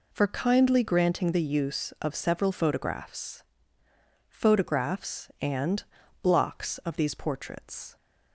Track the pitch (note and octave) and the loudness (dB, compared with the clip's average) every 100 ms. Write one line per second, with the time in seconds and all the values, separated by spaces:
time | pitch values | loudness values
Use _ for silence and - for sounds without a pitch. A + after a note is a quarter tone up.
0 | _ - G3+ - A#3+ B3 C4 B3+ A3+ F3 | _ 0 0 2 2 4 6 4 4 2
1 | F3 F3 F3 E3+ D3+ D3 C#3 - - - | 2 2 0 0 0 0 0 -4 -10 -6
2 | D3+ - - E3+ G3 - D#3+ C#3 - D2+ | -6 -2 -2 0 0 0 0 0 -4 -6
3 | - - - - _ _ _ _ _ _ | -10 -14 -14 -16 _ _ _ _ _ _
4 | _ _ _ _ A3 G#3+ - C#3+ B2+ F#3+ | _ _ _ _ 4 4 2 -2 -2 -6
5 | - - - - C#3+ C3+ D3 G#3 - _ | -8 -14 -16 -6 -4 -2 -2 -2 -6 _
6 | - _ F3+ E3 - - - - F3 D#3 | -20 _ 2 2 2 -4 -10 -8 -8 -2
7 | D3+ - D#3 C3+ - - - - - - | -4 -2 -6 -6 -8 -14 -14 -16 -16 -20
8 | _ _ _ | _ _ _